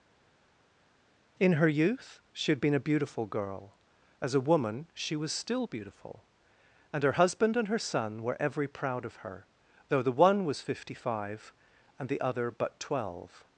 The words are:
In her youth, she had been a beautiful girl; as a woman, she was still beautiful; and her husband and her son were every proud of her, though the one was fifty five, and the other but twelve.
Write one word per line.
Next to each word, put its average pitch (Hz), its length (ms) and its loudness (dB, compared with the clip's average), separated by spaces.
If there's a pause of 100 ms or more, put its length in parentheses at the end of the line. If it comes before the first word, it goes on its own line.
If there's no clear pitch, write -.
(1400)
In 185 140 6
her 156 140 6
youth, 156 640 0
she - 180 -4
had 147 100 2
been 147 140 2
a 143 60 2
beautiful 143 480 -2
girl; 98 480 -6 (460)
as 131 120 -2
a 139 60 4
woman, 131 540 0
she - 240 -6
was 151 160 -6
still 247 340 -4
beautiful; - 560 -12 (720)
and 143 100 0
her 139 160 4
husband 214 380 4
and 233 100 0
her 214 120 -2
son 113 440 -4
were 120 160 -2
every 147 300 -2
proud 127 360 -6
of 113 120 -12
her, 95 320 -12 (400)
though 135 160 2
the 127 80 2
one 190 320 6
was 139 160 -2
fifty - 340 -8
five, 107 580 -6 (460)
and 131 100 -6
the 143 120 -2
other 123 320 0
but - 260 -4
twelve. 95 680 -6 (140)